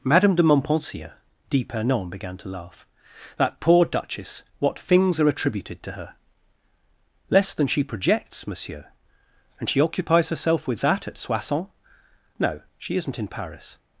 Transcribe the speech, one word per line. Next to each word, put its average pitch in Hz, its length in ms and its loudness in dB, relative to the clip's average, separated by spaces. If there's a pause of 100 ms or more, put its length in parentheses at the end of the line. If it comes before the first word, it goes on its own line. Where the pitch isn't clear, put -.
"Madame 175 320 6
de 165 60 4
Montpensier." 147 720 2 (380)
D'Epernon 113 580 0
began 92 260 -8
to 95 140 -12
laugh. 87 380 -12 (500)
"That 131 220 0
poor 175 260 6
duchess; - 560 -8 (160)
what - 220 0
things 185 400 2
are 151 80 4
attributed 107 560 -4
to 95 80 -10
her!" 85 240 -12 (1120)
"Less 190 240 2
than 147 140 0
she 143 160 -2
projects, 139 640 -4
monsieur." 80 400 -10 (720)
"And 117 100 -4
she - 100 0
occupies 165 500 2
herself 165 380 -2
with 117 140 -4
that 170 260 0
at - 120 -12
Soissons?" 143 480 -4 (720)
"No; 82 220 -2 (180)
she - 160 -8
isn't 151 240 -4
in 107 80 -4
Paris." - 500 -12 (240)